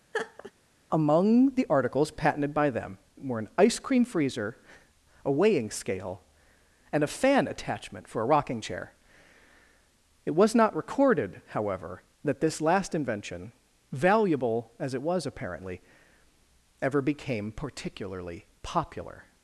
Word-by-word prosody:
Among 195 - +5
the 260 - +2
articles 135 +3 +2
patented 145 -2 0
by 150 0 +3
them 105 -6 -7 0.3
were 125 -4 -4
an 110 - -8
ice 220 +1 +6
cream 255 -1 +3
freezer, 135 - -2 0.7
a 140 - 0
weighing 140 - +3
scale 95 -1 -6 0.7
and 150 - +2
a - - +2
fan 265 - +3
attachment - - -8
for - - -5
a - - -1
rocking 145 -6 +2
chair. 105 - -9 1.3
It - - -1
was 215 +7 +5
not 220 -7 +5
recorded, 250 - +1
however, 90 -4 -5 0.2
that 140 -3 -1
this 160 0 0
last 175 +3 +2
invention, 105 - -6 0.4
valuable 145 - +2
as 135 -3 -4
it 130 - -5
was 175 +2 -1
apparently, 90 -6 -9 1.0
ever 140 +1 +1
became 130 -7 -4
particularly 95 - -10 0.2
popular. - - -6
145 Hz, 125 wpm, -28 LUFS, 110-175 Hz, 1.3 s, ice